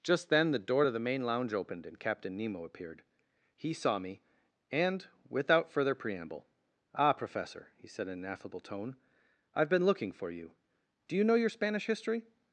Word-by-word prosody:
Just 175 0 +2
then 155 +1 +6
the 130 - +2
door 130 +8 +4
to 140 - +5
the 115 - -3
main 125 +3 -1
lounge 120 -1 -1
opened - - -4
and - - -14
Captain 95 0 -4
Nemo 105 -5 -5
appeared. 85 -1 -13 0.5
He 155 +2 -4
saw 100 - +1
me, 95 +1 -10 0.5
and 180 +6 +1 0.2
without 160 +5 +4
further 140 -1 +2
preamble: 95 -10 -8 0.5
"Ah, - - +6
professor," - - -6
he - - -21
said - - -6
in 90 -1 -8
an 95 - -6
affable 95 -1 -10
tone, 105 +6 -9 0.6
"I've 155 0 +4
been 180 -1 +5
looking 150 - +3
for - - -7
you. 85 -1 -12 0.6
Do 175 - -2
you 205 - +5
know 230 +1 +7
your 230 -1 +5
Spanish 210 -1 -1
history?" 225 +1 -1
135 Hz, 185 wpm, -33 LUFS, -, 0.6 s, know